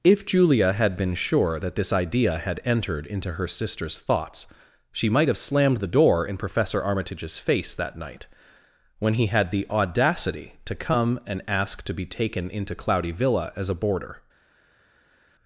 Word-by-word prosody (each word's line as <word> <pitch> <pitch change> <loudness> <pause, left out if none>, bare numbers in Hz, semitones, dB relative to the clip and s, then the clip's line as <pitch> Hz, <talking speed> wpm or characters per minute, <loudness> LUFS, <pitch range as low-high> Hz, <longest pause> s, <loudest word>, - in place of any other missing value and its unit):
If 195 +3 +6
Julia 145 - +5
had 105 -4 +1
been 95 -2 -1
sure 80 -2 +1
that 90 +1 -6
this 100 -2 0
idea 90 0 +1
had 80 - -4
entered 100 -11 -1
into 95 +1 -6
her - - -4
sister's - - -3
thoughts, - - -1 0.4
she 110 - 0
might 150 +7 +4
have - - +2
slammed 140 -2 +3
the 100 - -4
door 85 -1 +5
in 100 +1 -6
Professor - - -1
Armitage's 100 -1 -3
face - - 0
that - - -6
night - - -12 0.7
when 110 0 +1
he 115 0 +2
had 105 -4 +2
the 100 -1 -2
audacity 100 -5 +1
to - - -5
come 120 +1 0
and 95 -2 -5
ask 100 -1 -1
to - - -5
be 95 -3 -6
taken 90 -2 -3
into 100 -1 -6
Cloudy 90 -2 -1
Villa 125 +9 0
as 100 -1 -4
a 95 - -1
boarder. 95 0 -4
100 Hz, 170 wpm, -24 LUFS, 90-115 Hz, 0.7 s, If